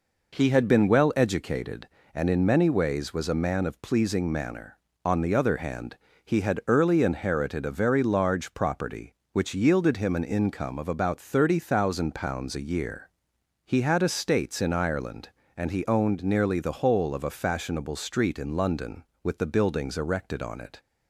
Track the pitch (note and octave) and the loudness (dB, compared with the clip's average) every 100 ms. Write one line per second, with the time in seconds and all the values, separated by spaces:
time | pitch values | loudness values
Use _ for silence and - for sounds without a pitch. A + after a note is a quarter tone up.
0 | _ _ _ - C3+ C3+ A2+ A#2 G2+ A#2+ | _ _ _ 0 4 4 6 6 6 6
1 | D3+ C3+ A#2 F2+ - C2 B1 A1+ - _ | 4 4 2 0 -2 -4 -4 -10 -14 _
2 | _ - E2+ F2+ F#2 C#3 F3 A2+ D#2 C#2+ | _ -2 2 4 4 4 4 2 0 -2
3 | C#2+ D#2+ D#2+ D#2+ F2 F#2 F2+ - - A#2+ | -4 -4 -2 0 0 0 -2 -6 -2 0
4 | G#2+ F#2+ F2 D#2 B1 A#1 A1 _ _ _ | 2 0 -2 -2 -4 -10 -16 _ _ _
5 | F2+ F2 E2+ A2 B2 D2+ D#2 B1 A#1+ - | 0 0 2 2 2 -2 -4 -8 -10 -14
6 | _ _ - A2+ G2+ F2+ - B2+ E3+ E3+ | _ _ -2 -2 0 -2 2 2 4 4
7 | A2 D#2+ G2+ D#2+ C#2+ D#2+ C#2+ C#2+ A2+ C3+ | 2 0 0 0 -2 -4 -6 -2 0 2
8 | A#2+ G2 F#2 F#2 - - E2 C2+ B1+ A1 | 2 2 2 0 -4 -2 -2 -2 -8 -8
9 | A1+ _ _ G2 F#2 F#2+ B2 F#3 E3 A2+ | -14 _ _ -2 -2 2 4 4 2 0
10 | G2+ E2+ - G#2 G#2 - C2 C2+ D#2 D#2+ | 0 0 0 2 0 0 -6 -4 -6 -2
11 | F2+ - - C3+ D#3 F3 - A2+ G2 F2 | -2 -4 -2 2 2 2 0 2 2 0
12 | D#2+ - D2 C2 C2 C#2 C#2+ F2 B1+ - | -2 -2 -6 -4 -6 -8 -4 -2 -4 -8
13 | - _ _ _ _ _ _ B2+ C3 E3+ | -18 _ _ _ _ _ _ 0 2 0
14 | F3+ - - C#3 C2+ - F2 F2 F2 C#2+ | 0 -2 0 0 -2 -2 -2 0 0 -2
15 | B1 G#1+ - _ _ - E2+ F#2+ G2 A2+ | -6 -12 -18 _ _ -8 -4 -4 0 2
16 | G#2+ F#2 F#2 G#2 G2+ F2+ D#2+ - C3 A2 | 2 0 0 2 2 0 -4 -2 2 2
17 | D#2+ C#2 C#2+ - F#2 E2+ - E2 D2 D2+ | 0 -4 -6 -4 -4 -4 -4 -6 -6 -8
18 | - B2+ A2 D2 C#2+ D#2+ F#2+ D#2+ A#1+ E2+ | -6 -2 -2 -2 -4 -2 0 -2 -6 -12
19 | _ _ F2 - D#2+ A2 G2+ D#2 C2+ D#2+ | _ _ -6 -4 -2 2 0 0 -4 -4
20 | D#2 F#2 _ C2+ B1 A#1 A1+ - _ _ | -2 -4 _ -8 -8 -10 -16 -20 _ _